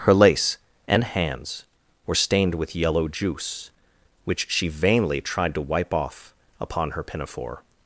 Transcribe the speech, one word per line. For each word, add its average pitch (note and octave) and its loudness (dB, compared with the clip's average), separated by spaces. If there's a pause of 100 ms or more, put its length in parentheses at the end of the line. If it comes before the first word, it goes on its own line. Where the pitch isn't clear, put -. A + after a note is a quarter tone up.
Her G2 8
lace F#2+ 6 (300)
and A#2 4
hands D#2 -4 (440)
were F#2 -2
stained F#2+ 2
with D#2+ -4
yellow D#2+ 2
juice, - -6 (540)
which - -4
she - -2
vainly D#2+ 2
tried E2+ -2
to D#2 -4
wipe D#2+ -2
off D2 -6 (260)
upon D#2 -4
her D#2+ -8
pinafore. C2 -10 (220)